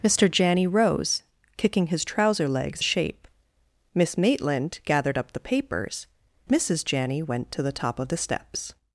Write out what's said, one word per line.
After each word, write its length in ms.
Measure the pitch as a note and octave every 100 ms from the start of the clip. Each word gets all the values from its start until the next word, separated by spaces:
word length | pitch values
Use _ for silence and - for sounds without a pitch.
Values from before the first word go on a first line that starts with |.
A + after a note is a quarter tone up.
Mister 240 | G#3+ - G3
Janney 380 | - F3+ F3
rose, 560 | F#3 G3+ A3 C#3+ - - _ _ _ -
kicking 300 | G#3 G3+ E3+
his 160 | E3
trouser 460 | - - G#3+ G#3 D3
legs 320 | C3 C#3 D3
shape, 440 | - F#3+ D#2 - - _ _ _ _ _ _
Miss 240 | F3 E3+ -
Maitland 640 | F#3+ C#4 D3 C#3 D3 -
gathered 340 | - D3 C#3 C3
up 140 | -
the 80 | -
papers, 680 | - C4 C#4 F2 G2 - - _ _ _ -
Missus 340 | D4 - E3
Janney 360 | - C3+ B2+ C#3
went 300 | D#3+ A#2+ -
to 120 | -
the 100 | C#3
top 260 | C3+ A#2+ A#2+
of 100 | C3
the 80 | E3
steps. 580 | - - - G#2 - - _